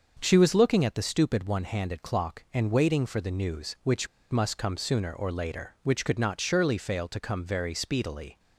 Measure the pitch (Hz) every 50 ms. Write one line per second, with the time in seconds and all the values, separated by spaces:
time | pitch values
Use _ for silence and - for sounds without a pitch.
0 | _ _ _ - - - 190 185 180 170 - 196 233 - - 202 143 110 - -
1 | - - - - 156 - - 104 87 98 101 95 90 - - 104 95 90 87 -
2 | - - - 98 85 82 - - _ _ - 127 113 104 107 127 151 165 160 147
3 | 127 - - 113 87 95 92 95 98 87 80 78 78 - - _ _ 131 123 -
4 | - - _ _ _ _ 127 120 107 - - - - 101 92 - - - 135 113
5 | 95 85 - - 101 92 87 87 85 82 80 78 - - _ _ _ 131 135 -
6 | - - - 110 117 104 90 - - - 175 180 180 151 117 95 - - 101 87
7 | 85 85 - 101 - - 110 92 87 87 104 90 87 85 80 - - _ 143 131
8 | 113 82 71 76 80 - - _ _ _ _